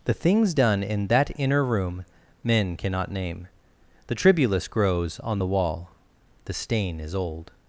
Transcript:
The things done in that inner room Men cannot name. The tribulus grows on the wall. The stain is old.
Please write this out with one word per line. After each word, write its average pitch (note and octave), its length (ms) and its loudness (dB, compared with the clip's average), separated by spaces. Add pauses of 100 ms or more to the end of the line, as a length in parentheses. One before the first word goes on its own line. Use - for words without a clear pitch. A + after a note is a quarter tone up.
The A#2+ 80 0
things G3+ 400 2
done A2+ 320 2
in G2+ 240 -2
that B2 300 2
inner C#3+ 280 0
room F#2 400 -2 (380)
Men G#2 340 0
cannot F#2 340 -4
name. F2+ 360 -6 (600)
The A#2+ 80 -4
tribulus B2+ 520 4
grows F2+ 580 0
on G#2 160 -2
the F#2+ 100 0
wall. F2 480 -2 (500)
The G2 80 -8
stain F#2+ 460 -4
is D#2 160 -8
old. E2 380 -6 (160)